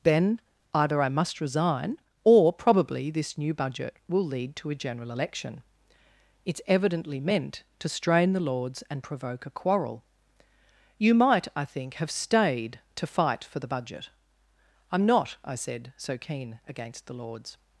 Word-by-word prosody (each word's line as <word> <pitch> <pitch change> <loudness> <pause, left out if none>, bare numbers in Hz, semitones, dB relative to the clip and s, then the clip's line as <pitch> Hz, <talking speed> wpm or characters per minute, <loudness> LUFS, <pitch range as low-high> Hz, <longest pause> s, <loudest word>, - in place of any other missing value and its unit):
Then 180 +8 +4 0.3
either 150 -1 +3
I 135 - +3
must 155 +5 -1
resign 155 - 0 0.3
or 220 -7 +9
probably 170 - +3
this 155 0 -4
new 155 +1 -2
Budget 135 -4 -5
will 190 +2 +1
lead 135 -2 -6
to 150 - -7
a 150 - -3
General 120 -3 -8
Election. 140 +8 -6 0.8
It's 175 -6 -5
evidently 170 -7 +1
meant 190 +8 -2 0.2
to 165 - -4
strain 170 +4 +3
the 190 - +1
Lords 130 -4 -4
and 140 -2 -7
provoke 125 -4 -9
a 140 - -12
quarrel." 190 +8 -1 0.9
"You 220 +2 +6
might, 240 -4 +6
I 145 - -2
think, 130 -2 -10
have 165 -1 -4
stayed 130 - +1 0.2
to - - -4
fight - - 0
for - - -8
the - - -9
Budget." 125 -3 -7 0.8
"I'm 185 +2 +2
not," 235 0 +3
I 135 - -8
said, 120 0 -8
"so 135 -3 -6
keen 130 -4 -9
against 115 -1 -12
the - - -13
Lords." 115 -2 -12
150 Hz, 160 wpm, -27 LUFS, 130-180 Hz, 0.9 s, or